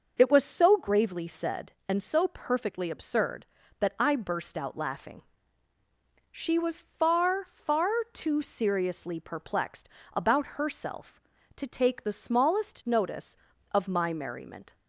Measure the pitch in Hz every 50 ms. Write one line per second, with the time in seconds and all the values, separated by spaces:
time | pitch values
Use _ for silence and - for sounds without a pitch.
0 | _ _ _ - 254 247 285 277 - - - - 349 254 208 - - 202 202 208
1 | 226 190 180 175 170 170 - - - 151 113 - - - _ _ _ - 196 202
2 | - - - 311 370 370 _ - - - 247 247 - 202 - - 180 165 160 -
3 | - - - 226 180 - 60 - - _ _ _ _ _ _ _ 208 196 - -
4 | 240 294 294 254 190 - 175 170 - - - 165 143 131 - - 156 139 135 -
5 | - - - - - _ _ _ _ _ _ _ _ _ _ _ _ _ _ _
6 | _ _ _ _ _ _ - - - - 330 339 330 330 320 - - _ _ _
7 | 320 330 339 339 349 359 370 392 370 - _ - _ - 294 302 339 392 440 466
8 | 453 _ _ - - 311 294 302 285 - - - 233 202 202 190 180 180 175 -
9 | - 180 170 165 _ - 170 156 _ - - 185 135 - - - - - - -
10 | - - - - 170 220 247 294 277 - - - 294 302 - - - 143 - -
11 | - - _ _ _ _ _ _ _ _ _ - 285 247 - - 254 254 254 -
12 | _ 208 202 - - - 233 240 262 311 359 427 415 - - - - 240 233 226
13 | 190 - - - - - - _ _ _ _ _ _ _ - 202 185 190 185 175
14 | 170 170 165 156 139 127 123 131 131 - 98 98 - - _ _ _